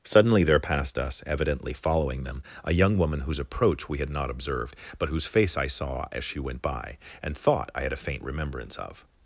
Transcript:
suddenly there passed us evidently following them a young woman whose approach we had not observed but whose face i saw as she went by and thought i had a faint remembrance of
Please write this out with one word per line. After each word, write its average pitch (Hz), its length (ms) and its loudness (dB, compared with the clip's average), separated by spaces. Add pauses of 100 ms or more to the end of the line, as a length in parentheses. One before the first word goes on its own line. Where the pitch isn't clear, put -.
suddenly 107 400 8
there 76 160 6
passed 71 380 -2
us 65 280 -4
evidently 73 480 -2
following 73 500 0
them 65 180 -8 (220)
a 80 100 0
young 98 240 6
woman 76 240 2
whose 71 180 -2
approach 80 480 0
we 73 120 -4
had 71 100 -2
not 71 220 -4
observed 64 440 -4 (220)
but 78 120 -2
whose 78 160 0
face 107 320 2
i 69 100 -2
saw 67 440 -4
as 58 120 -6
she - 160 -6
went 65 220 -6
by 67 360 -6 (240)
and 76 160 -6
thought 113 380 2
i 64 60 -2
had 67 120 -2
a 67 40 -4
faint - 260 -8
remembrance 67 540 -6
of 50 280 -12 (200)